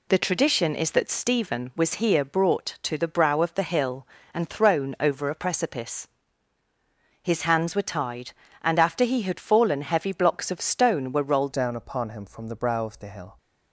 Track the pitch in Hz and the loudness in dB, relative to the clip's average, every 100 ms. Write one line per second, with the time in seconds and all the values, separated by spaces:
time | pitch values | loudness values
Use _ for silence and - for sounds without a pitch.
0 | _ 185 - 180 294 - 160 151 160 - | _ 0 2 2 2 2 0 0 0 0
1 | - - - 247 202 120 123 - 165 - | -2 -6 -2 -2 -2 -4 -6 -2 -2 0
2 | 226 165 139 185 190 147 - - - 147 | 2 2 0 0 2 0 -4 -10 -8 -4
3 | 165 170 156 147 170 - 170 170 135 131 | -2 2 2 2 0 -2 -2 -2 -2 -6
4 | - - - - 170 - 214 160 135 135 | -14 -20 -10 -6 -6 2 4 4 -2 0
5 | 147 135 143 160 180 165 165 127 117 - | 0 0 -4 -2 -4 -4 -6 -6 -10 -12
6 | - _ _ _ _ _ _ _ _ _ | -14 _ _ _ _ _ _ _ _ _
7 | _ _ - 165 170 165 170 202 196 165 | _ _ -2 -2 2 2 2 -2 -4 -4
8 | 127 120 123 _ _ - - 165 165 - | -4 -8 -14 _ _ -6 0 4 4 4
9 | 240 254 190 185 - 214 226 143 147 170 | 0 2 -2 -6 2 4 4 0 0 0
10 | 196 190 180 - - 185 - - 247 165 | 0 2 2 2 -8 -6 -4 2 4 4
11 | 131 143 139 139 139 135 123 120 - 131 | 0 -2 2 2 2 0 -2 -4 -6 -6
12 | 113 110 101 - 113 113 123 117 110 - | -4 -8 -12 -10 -10 -2 -2 0 -4 -8
13 | 101 98 92 - _ _ _ | -14 -14 -16 -18 _ _ _